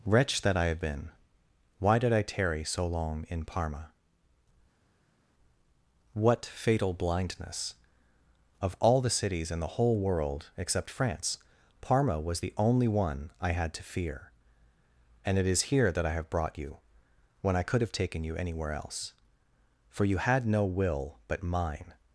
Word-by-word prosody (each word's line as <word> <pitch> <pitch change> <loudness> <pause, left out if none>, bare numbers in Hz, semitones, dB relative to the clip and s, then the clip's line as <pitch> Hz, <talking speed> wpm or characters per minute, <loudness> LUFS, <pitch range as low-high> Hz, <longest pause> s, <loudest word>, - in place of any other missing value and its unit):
Wretch 115 +7 +5
that 100 -2 +3
I 85 - +3
have 80 -1 0
been! 75 -4 -5 0.7
Why 105 +4 +5
did 120 -1 +3
I 110 -2 +5
tarry 85 -7 -1
so 90 +2 -1
long 80 -2 -4
in 80 -2 -5
Parma? 80 -3 -6 2.2
What 115 +2 +4
fatal 110 -5 +1
blindness! 90 +1 -3 0.9
Of 95 -1 -2
all 120 +4 +7
the 125 - +1
cities 90 -5 0
in 85 0 -4
the 80 +7 -6
whole 120 -1 +5
world, 80 -7 -1
except - - -1
France, - - -1 0.4
Parma 130 - +3
was 85 +2 -3
the 90 - -5
only 120 +3 +5
one 85 -8 -1
I 90 -2 0
had 85 -2 -2
to 95 - -8
fear, 85 -3 -7 0.9
and 95 0 +2
it 95 - +3
is 90 -1 +3
here 120 -9 +5
that 85 0 0
I 80 - -1
have 80 -1 -5
brought 80 -2 -2
you, - - -10 0.6
when 95 - +2
I 90 - +2
could 120 +7 +1
have 115 - -1
taken 85 -3 -2
you 80 0 -5
anywhere 80 -3 -4
else, 75 - -6 0.7
for 65 +12 -1
you 100 -2 +2
had 125 +2 +3
no 105 -1 +3
will 90 -8 -2
but - - -4
mine! 85 -1 -4
90 Hz, 160 wpm, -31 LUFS, 80-105 Hz, 2.2 s, all